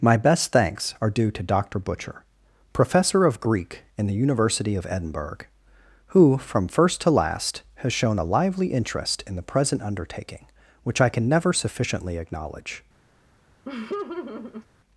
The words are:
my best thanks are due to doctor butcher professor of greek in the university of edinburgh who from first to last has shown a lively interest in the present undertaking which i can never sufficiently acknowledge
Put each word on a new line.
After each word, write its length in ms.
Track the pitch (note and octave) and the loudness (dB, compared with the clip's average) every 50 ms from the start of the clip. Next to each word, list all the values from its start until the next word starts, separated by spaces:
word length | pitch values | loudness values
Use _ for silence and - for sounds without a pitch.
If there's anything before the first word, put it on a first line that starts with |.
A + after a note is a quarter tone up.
| - | 8
my 140 | A#2 A#2 | 6 6
best 340 | A2 A2+ C#3+ E3 - - - | 6 6 4 4 4 0 2
thanks 440 | - B2+ G2+ D#2+ F#2 - - - - - | 4 4 4 4 -2 -6 -10 -10 -6 -4
are 120 | A2 G#2+ | -4 -2
due 180 | G2+ A#2+ A2+ G#2+ | 0 2 0 0
to 140 | G#2 - F#2 | -2 -4 -2
doctor 340 | - G2+ F#2+ G#2 - - | 0 0 0 0 -2 -6
butcher 460 | G#2 F#2 - F2+ - - - - - _ _ _ _ _ _ _ _ _ _ _ | -6 -4 -4 -6 -6 -8 -14 -14 -16 _ _ _ _ _ _ _ _ _ _ _
professor 500 | - C3 - - F3+ - - - F#3+ F#3 | 2 2 4 4 2 2 4 2 4 4
of 160 | D#3+ A2+ - | 4 2 2
greek 440 | - A2+ A2 F#2+ E2+ _ - - _ _ _ - | 0 0 0 0 -2 _ -14 -20 _ _ _ -4
in 80 | G#2+ | -2
the 80 | G2 G2 | -2 0
university 580 | G#2 B2+ C#3+ C#3 A2+ A2 A#2 - - G2+ G#2+ G#2 | 0 0 0 2 2 2 2 2 -2 -2 -2 -2
of 140 | F#2+ - - | -4 -4 -4
edinburgh 560 | F2+ F#2+ E2+ D#2+ D2+ - D2 - - - - _ _ _ _ _ _ _ _ _ _ _ _ | -6 -4 -4 -6 -6 -6 -8 -8 -10 -14 -16 _ _ _ _ _ _ _ _ _ _ _ _
who 320 | _ - F#3+ F3 C#3 C3 C3 | _ 6 8 8 8 6 2
from 280 | - - - A2+ F#2 | -2 -2 0 0 0
first 340 | F2 - - E3 F3+ - - | 2 2 2 2 2 2 0
to 100 | - F3 | 2 4
last 500 | D3+ G#2+ D#2+ D#2 E2+ - - - - - - - _ | 4 4 2 0 -2 -4 -6 -8 -8 -10 -18 -20 _
has 180 | - - B2+ - | -6 -4 -4 -2
shown 240 | - - A2+ G#2+ | 0 0 0 0
a 60 | F#2+ D#2+ | 0 0
lively 500 | E2 F#2+ B2+ F3 G3 F#3 F#3 F#3+ - - | 0 0 0 0 0 -2 -2 -2 0 0
interest 500 | B2+ A2+ - - D2+ - - - - - | -2 -2 -2 -6 -6 -6 -6 -6 -6 -8
in 80 | - F#2+ | -8 -8
the 80 | F2 - | -8 -8
present 400 | - - C3+ C#3+ - - G#2+ G2 | -2 0 0 0 0 -2 -4 -4
undertaking 640 | G#2 G2+ F#2 E2+ - - - - - A#2 - - _ _ _ _ _ _ _ _ | -6 -6 -6 -8 -10 -10 -14 -12 -14 -16 -18 -20 _ _ _ _ _ _ _ _
which 180 | A#2+ A2+ - | -6 2 4
i 80 | C3+ A2+ | 4 4
can 200 | - A#2+ A2+ A#2+ | 4 0 0 2
never 240 | D#3 E3+ - F3+ F3 | 2 2 2 0 -2
sufficiently 640 | - - A2 - - - - - G2 F#2 F#2 E2+ | 0 -4 -4 -4 -4 -4 -4 -4 -6 -6 -6 -6
acknowledge 680 | E2 E2 _ E2 D#2 D#2 D2 - - - - - - _ _ _ _ _ _ _ _ _ _ _ _ _ _ _ _ _ C4+ C#4 A#3 A3 - G4 G#4 G4 A#3+ E4+ F4 C4 - G#3+ C4 G#3+ A#3+ - A3 - _ _ _ _ _ _ | -6 -8 _ -8 -10 -10 -10 -12 -14 -14 -16 -16 -16 _ _ _ _ _ _ _ _ _ _ _ _ _ _ _ _ _ -12 -12 -12 -10 -8 -8 -8 -8 -8 -10 -10 -10 -10 -12 -14 -14 -14 -16 -16 -18 _ _ _ _ _ _